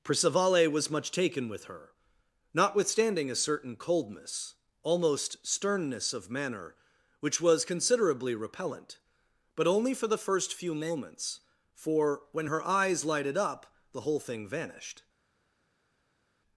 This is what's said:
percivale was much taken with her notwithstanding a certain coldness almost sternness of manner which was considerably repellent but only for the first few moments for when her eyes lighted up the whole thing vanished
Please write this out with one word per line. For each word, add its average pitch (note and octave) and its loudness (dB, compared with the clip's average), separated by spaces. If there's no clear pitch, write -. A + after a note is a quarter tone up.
percivale F3 4
was D3 0
much D3 -4
taken D3 -2
with G2+ -10
her E2+ -16
notwithstanding G3 2
a A#2+ -4
certain C3+ -2
coldness G#2 -4
almost D#3+ 0
sternness E3+ -2
of G#2+ -10
manner A#2+ -6
which D3+ -2
was E3 6
considerably D3+ 2
repellent A2 -8
but D#3+ 2
only A3+ 2
for A#3 -2
the G#3+ 2
first F#3+ 0
few E3+ -4
moments D3+ -6
for D3+ 2
when D#3+ -4
her D3+ 0
eyes F#3 2
lighted D3 0
up F3 -2
the C3 -8
whole C#3+ 0
thing A2 -8
vanished - -10